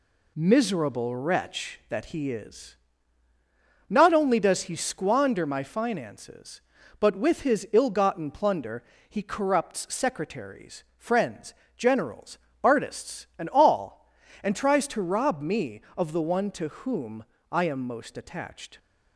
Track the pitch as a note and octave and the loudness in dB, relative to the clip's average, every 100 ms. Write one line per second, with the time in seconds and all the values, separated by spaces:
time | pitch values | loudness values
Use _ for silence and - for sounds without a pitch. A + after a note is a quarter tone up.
0 | _ _ _ - E3+ C4 G3+ F#3+ D3 A#2+ | _ _ _ -2 6 6 6 0 -2 -2
1 | A#2+ B2 C#3+ F3 E2+ - - - _ A2+ | -4 -4 -2 -2 -2 -10 -12 -16 _ -8
2 | - D#3+ C#3 A2+ - - - _ _ _ | -6 -6 -4 -6 -10 -18 -20 _ _ _
3 | _ _ _ _ _ _ _ _ _ G#3+ | _ _ _ _ _ _ _ _ _ 6
4 | F4 D#4+ C#4+ A#3 G3 F3+ - E3 - - | 6 6 4 4 4 2 -2 -8 -8 -2
5 | F#3+ B3 C#4+ G3 D3+ C3+ C3+ A3 A#3+ F#3+ | 0 2 2 0 -2 -4 -6 -6 -6 -6
6 | A2 - - - - - _ _ - _ | -10 -16 -20 -20 -20 -20 _ _ -20 _
7 | G#3 F#3+ C#4 D#4+ C#4 G#3+ G#3 G#3+ C4+ G3+ | 2 4 0 0 0 0 4 4 4 2
8 | G3 E3 D3+ - G#3 F3+ A2+ A#2 _ _ | 0 0 -10 -2 -2 -2 -4 -10 _ _
9 | _ G#3+ - - F#3+ F#3 - - - - | _ -10 -8 -6 0 0 0 -12 -10 -4
10 | C4 B3+ D#3 C3+ G2 - - - _ _ | -4 -4 -10 -10 -14 -16 -20 -20 _ _
11 | - A#3 D3+ G#2 - _ _ _ A#3 C4 | 0 2 2 -6 -20 _ _ _ 2 2
12 | C#3 F#2+ - - _ _ A#3 C#4 D3+ - | -2 -8 -18 -20 _ _ 2 2 0 -10
13 | - - - - E3 C4+ D4+ A2 G2 - | -14 -16 -18 -12 -2 4 6 4 -6 -16
14 | _ _ _ - - G3+ C#4 C#4+ C#4+ A3 | _ _ _ -6 -4 0 2 2 0 -6
15 | F3 G3+ C4+ D#3 D3 A3 C#3 G#2 - - | -2 0 0 -2 -2 -2 -2 -8 -14 -6
16 | E3 E3 D#3 F3+ G3+ - D#3 - C4 G#3+ | -2 -2 -2 -2 -2 -6 -10 -8 -6 -6
17 | A2+ A2 - _ _ D#3+ F3 C3+ B2 A#2 | -6 -12 -16 _ _ -2 -2 -2 -6 -8
18 | - B2 - E3+ A#2+ - - - _ _ | -12 -16 -12 -12 -12 -14 -20 -20 _ _
19 | _ | _